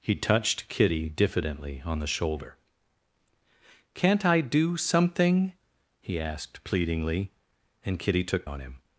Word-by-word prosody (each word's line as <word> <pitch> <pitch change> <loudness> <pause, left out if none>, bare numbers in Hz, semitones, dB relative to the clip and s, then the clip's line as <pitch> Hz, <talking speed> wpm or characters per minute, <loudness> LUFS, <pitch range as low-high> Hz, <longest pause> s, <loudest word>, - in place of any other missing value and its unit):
He - - 0
touched - - +1
Kitty 80 -1 +1
diffidently 75 -6 -2
on 80 -2 -3
the 75 - -5
shoulder. 80 0 -3 1.4
"Can't 200 +2 +3
I 170 -2 +6
do 160 +5 +1
something?" 175 +2 +3 0.5
he 85 - -5
asked, 80 0 -8
pleadingly, 85 +2 -2 0.5
and 95 -3 -3
Kitty 90 0 +1
took 90 -3 -3
on 70 -1 -9
him. 65 -1 -14
90 Hz, 125 wpm, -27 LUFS, -, 1.4 s, I